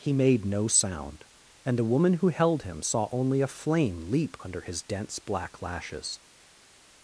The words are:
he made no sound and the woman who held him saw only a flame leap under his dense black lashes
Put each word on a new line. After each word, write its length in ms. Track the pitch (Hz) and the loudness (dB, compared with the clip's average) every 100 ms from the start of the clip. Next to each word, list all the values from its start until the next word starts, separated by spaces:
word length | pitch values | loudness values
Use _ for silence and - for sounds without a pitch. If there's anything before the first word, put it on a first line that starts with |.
he 120 | 151 | 0
made 320 | 135 135 123 | 4 6 4
no 220 | 98 101 110 | 2 0 4
sound 580 | - 101 85 71 73 - - - - - | 2 2 -6 -10 -14 -20 -20 -20 -8 -2
and 120 | 120 | 0
the 120 | 113 | 2
woman 340 | 127 180 175 | 4 4 4
who 60 | 190 | 2
held 320 | 147 170 156 | 4 2 2
him 200 | 95 82 | -4 -8
saw 280 | - 120 107 | -4 -2 -2
only 300 | 123 131 135 | 0 0 0
a 60 | 135 | -2
flame 520 | - 151 165 127 85 | -4 -2 2 0 -2
leap 380 | 82 135 151 - | -2 -2 -2 -6
under 200 | 92 90 | -12 -10
his 220 | - 87 | -8 -10
dense 360 | - 98 107 - | -6 -8 -6 -10
black 440 | - 95 87 - | -6 -6 -6 -10
lashes 560 | 90 87 - 73 - - - - - - - - - - | -8 -8 -8 -12 -12 -14 -18 -20 -20 -20 -20 -20 -20 -20